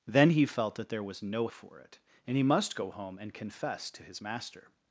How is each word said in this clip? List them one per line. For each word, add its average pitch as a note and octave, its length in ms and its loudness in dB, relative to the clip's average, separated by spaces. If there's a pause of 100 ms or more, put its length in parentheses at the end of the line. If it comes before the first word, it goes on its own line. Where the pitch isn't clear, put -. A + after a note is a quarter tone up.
Then C#3 240 8
he D3+ 140 6
felt A2 300 -4
that A2+ 140 -8
there G#2+ 140 -4
was G2 180 -8
no A2 300 -2
for - 280 -20
it, - 200 -20 (280)
and B2 100 -2
he C#3 60 2
must D3 320 2
go G2 160 -6
home F#2+ 280 -10
and G#2 140 -12
confess G#2+ 580 -10
to - 120 -20
his - 180 -16
master. G#2+ 500 -10 (220)